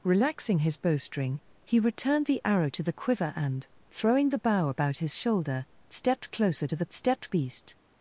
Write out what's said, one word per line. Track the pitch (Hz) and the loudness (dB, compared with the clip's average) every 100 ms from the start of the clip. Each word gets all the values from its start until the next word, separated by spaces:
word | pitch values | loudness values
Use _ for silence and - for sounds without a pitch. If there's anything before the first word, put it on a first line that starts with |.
Relaxing | 185 185 269 320 - 170 | 2 2 2 -2 0 2
his | 160 151 | 2 0
bowstring, | 175 147 - - 131 143 - - | 0 0 -2 -4 -4 -6 -10 -20
he | - 233 | 0 2
returned | 226 - 262 294 | 2 0 0 0
the | 294 277 | 2 0
arrow | - 202 147 | 2 2 2
to | - | 0
the | 165 | -4
quiver | - - 247 156 | -2 -2 0 0
and, | - 143 131 - - _ | -2 -2 -4 -8 -20 _
throwing | - 220 262 285 | -2 2 4 2
the | 262 | 0
bow | 233 202 151 | 2 2 2
about | 131 143 143 | 0 -2 0
his | 160 | -2
shoulder, | - 240 208 147 131 131 - - | -2 0 0 0 -4 -6 -16 -8
stepped | - 254 254 - | -2 0 -2 -4
closer | - 208 151 | 0 0 2
to | 143 160 | -2 -2
the | 170 | -4
stepped | - 247 254 - | -2 0 -2 -2
beast. | 180 131 - - - _ _ | -2 -2 -6 -14 -20 _ _